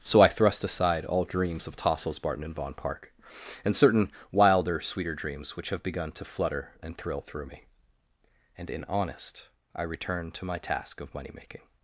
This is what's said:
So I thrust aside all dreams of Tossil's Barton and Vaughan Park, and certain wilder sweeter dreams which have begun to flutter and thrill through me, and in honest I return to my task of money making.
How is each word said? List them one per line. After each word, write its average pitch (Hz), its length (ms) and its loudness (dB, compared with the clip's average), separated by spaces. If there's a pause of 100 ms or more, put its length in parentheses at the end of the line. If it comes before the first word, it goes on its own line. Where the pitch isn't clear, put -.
So - 180 8
I 95 60 12
thrust - 360 2
aside 85 420 0
all 90 200 0
dreams 87 420 -2
of 71 80 -10
Tossil's 80 440 -2
Barton 73 240 -4
and 78 120 -8
Vaughan 69 180 -6
Park, - 400 -8 (500)
and 107 120 2
certain 110 360 6 (200)
wilder 92 500 6
sweeter 85 340 -4
dreams 73 400 -8
which - 140 -8
have 92 140 -4
begun 82 300 -4
to - 120 -10
flutter 76 460 -2 (100)
and 80 160 -10
thrill 71 260 -4
through 73 240 -10
me, - 180 -16 (920)
and 85 140 -10
in 73 160 -6
honest - 600 -4 (280)
I 82 80 -4
return 82 480 -4
to - 140 -8
my 90 120 -4
task - 420 -6
of 71 140 -12
money 69 200 -10
making. - 280 -16 (220)